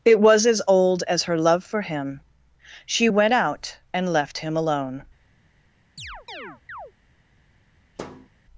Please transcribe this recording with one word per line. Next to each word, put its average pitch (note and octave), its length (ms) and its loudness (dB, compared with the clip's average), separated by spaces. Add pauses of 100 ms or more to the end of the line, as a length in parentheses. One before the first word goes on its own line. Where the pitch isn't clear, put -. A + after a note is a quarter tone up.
It A3+ 160 6
was G#3+ 280 6
as A3 200 0
old F#3 400 4
as E3+ 160 -2
her E3+ 140 -2
love E3 260 2
for G#3+ 200 -8
him. C#3 380 -10 (680)
She - 200 0
went G#3+ 280 2
out F3+ 440 -2 (160)
and F3+ 200 -4
left C#3+ 260 -2
him D#3+ 180 -6
alone. C#3+ 480 -4 (3500)